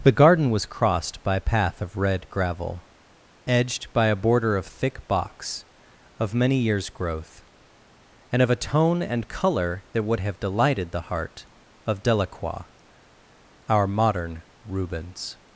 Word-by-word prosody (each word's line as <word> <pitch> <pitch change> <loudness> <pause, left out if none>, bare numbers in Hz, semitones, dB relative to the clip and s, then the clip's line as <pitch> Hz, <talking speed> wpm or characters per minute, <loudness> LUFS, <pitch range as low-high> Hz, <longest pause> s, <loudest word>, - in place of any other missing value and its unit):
The 135 - +10
garden 150 0 +8
was 105 -3 +1
crossed - - -1
by 95 - +1
a 95 - -1
path 100 -5 0
of 90 - -7
red 95 -2 0
gravel, 90 -1 -4 0.6
edged 125 0 +1
by 115 -2 +4
a 105 - +4
border 115 +1 +3
of 95 - -4
thick - - -5
box, - - -3 0.6
of 110 -2 -2
many 125 +2 +3
years' 105 -6 +1
growth, 80 -3 -7 0.9
and 125 - +3
of 125 - +5
a 125 - +5
tone 165 +7 +2
and 120 -2 -3
color 95 - -1
that 115 - +1
would 115 +1 0
have 100 0 -5
delighted 100 -2 +1
the - - -4
heart - - -7 0.4
of 105 -3 -2
Delacroix, 105 -5 -1 1.1
our 105 -2 +5
modern 95 -5 0 0.2
Rubens. 90 -3 -6
105 Hz, 145 wpm, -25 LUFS, 95-120 Hz, 1.1 s, The